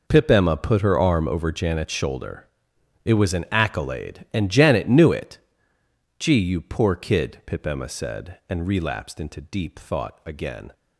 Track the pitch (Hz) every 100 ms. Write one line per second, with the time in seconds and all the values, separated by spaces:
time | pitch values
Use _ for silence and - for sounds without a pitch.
0 | _ 156 - 110 90 78 - 107 104 82
1 | 92 85 80 82 82 80 85 80 76 -
2 | 71 65 50 50 _ _ _ _ _ _
3 | - 110 98 87 82 107 107 - 67 64
4 | 50 - - 113 98 110 156 107 - 131
5 | 156 65 - - _ _ _ _ _ _
6 | _ _ - 135 90 90 - - 107 87
7 | - 95 62 - - 85 78 71 62 -
8 | 62 53 90 92 _ 87 87 98 78 53
9 | - - 76 - 71 101 76 - - 80
10 | 55 _ 82 78 78 57 50 _ _